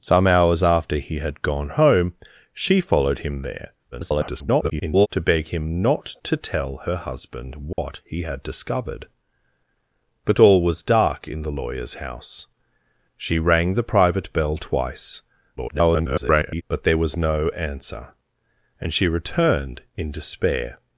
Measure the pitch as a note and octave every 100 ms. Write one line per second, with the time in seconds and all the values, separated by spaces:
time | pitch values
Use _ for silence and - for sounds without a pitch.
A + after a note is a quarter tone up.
0 | - F2+ F#2 F2+ E2+ E2+ F2 E2 - D2+
1 | - D2+ D#2 D2 - C#2+ D2 - D3+ G2
2 | F2+ - - - _ - - G3 - D2+
3 | C#2 C2+ D2+ C#2+ C2+ G1+ - _ _ B1+
4 | - D2 D2 C#2+ D2 C#3+ - D#2 D#2+ F#2
5 | G#2 F#2+ E2 E2 D#2 E2 D#2 E2+ A2 D#3
6 | - - - D3+ - E2 C#2 C2+ - F2
7 | - B1 - A#1+ C2 - C#2+ - C#2 -
8 | _ E2 E2 C2+ - - - B2+ A#2 A1
9 | - _ _ _ _ _ _ _ _ _
10 | _ _ - G#2+ G#2+ F#2+ E2+ E2 - A2+
11 | F2+ C#2+ - D2+ D#2 C#2+ B1 B1+ A#1+ -
12 | C2+ A#1+ - - - _ _ _ _ _
13 | _ _ - E2+ D#2+ E2 F2 G2 A2+ G#2
14 | F2+ F#2 - - D2+ D2+ - C2 B1+ -
15 | - - _ _ _ - B1 D2+ E2+ E2
16 | D2+ C2 D2+ D#2 - E2 - D2+ E2+ E2
17 | D#2+ E2 D#2+ D#2 D#2+ - D#2+ C#2 - A1+
18 | - _ _ _ _ _ _ _ E2+ -
19 | F2+ E2 - - E3 D#2+ C2+ B1 _ -
20 | D#2 D2+ - - F2+ C2+ A#1+ - _